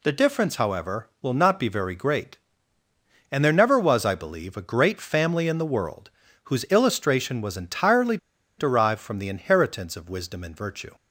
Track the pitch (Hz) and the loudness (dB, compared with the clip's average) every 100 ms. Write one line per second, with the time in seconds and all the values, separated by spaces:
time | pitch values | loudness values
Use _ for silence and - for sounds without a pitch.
0 | - 143 277 285 208 - 107 92 85 104 | -2 2 0 2 -2 0 -2 -2 -4 -8
1 | - _ 131 127 180 190 117 101 92 87 | -8 _ -4 2 2 2 -2 -2 -4 -4
2 | 139 143 - - _ _ _ _ _ _ | -2 -2 -6 -20 _ _ _ _ _ _
3 | _ _ _ 139 151 165 240 269 170 117 | _ _ _ 2 2 4 4 4 4 2
4 | 107 80 80 82 87 104 90 113 160 - | 2 -2 -6 -10 -10 -12 -4 2 2 0
5 | - 156 165 170 165 160 160 123 82 - | -4 -2 0 0 -2 -4 -2 -2 -4 -10
6 | - _ _ _ - 127 - 202 254 - | -20 _ _ _ -4 -4 2 4 4 0
7 | 151 131 - 120 104 92 87 - 190 240 | 0 0 -2 -6 -6 -8 -10 0 4 4
8 | 240 220 _ _ _ _ 143 123 110 110 | 2 -4 _ _ _ _ 0 4 2 0
9 | - 101 98 98 - 190 147 - 85 - | -6 -6 -6 -8 2 2 4 -2 -10 -12
10 | 82 92 87 90 87 80 101 - - _ | -8 -8 -8 -10 -12 -10 -10 -10 -18 _
11 | _ | _